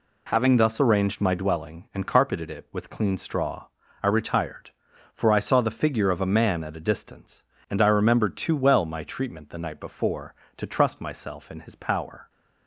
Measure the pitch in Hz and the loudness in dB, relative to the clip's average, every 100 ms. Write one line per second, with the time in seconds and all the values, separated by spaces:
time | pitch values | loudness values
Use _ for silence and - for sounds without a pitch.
0 | _ _ - 113 131 123 110 - 131 104 | _ _ -4 0 4 4 4 2 4 4
1 | 101 - 98 90 95 85 78 82 - 101 | 2 0 0 2 0 -2 -4 -14 -10 -8
2 | 92 127 139 90 80 76 _ 92 - - | 2 2 2 -2 -6 -10 _ -10 -8 -2
3 | 104 95 - 95 76 76 - _ _ _ | 0 0 -2 -2 -2 -6 -14 _ _ _
4 | 101 110 - 110 76 - - _ _ _ | 0 0 0 -2 -2 -8 -20 _ _ _
5 | _ - 113 104 - 131 110 - 156 123 | _ 0 4 4 4 2 2 0 0 2
6 | 98 90 95 104 113 85 78 80 85 104 | 0 2 2 2 2 0 -6 -4 -2 -2
7 | - 73 - - _ _ _ 101 107 104 | -4 -18 -20 -20 _ _ _ 2 4 4
8 | 107 120 104 - - 151 131 123 80 80 | 4 4 2 -2 -2 2 4 4 0 -6
9 | 78 - 135 78 76 82 82 76 80 - | -8 -6 -6 -8 -12 -8 -8 -8 -14 -4
10 | 110 78 73 _ _ - 104 - 143 - | -4 -4 -10 _ _ -12 -8 2 0 0
11 | 78 71 - 73 - 80 - - - 95 | -10 -8 -10 -12 -14 -14 -14 -10 -4 -4
12 | - - - _ _ _ | -4 -14 -20 _ _ _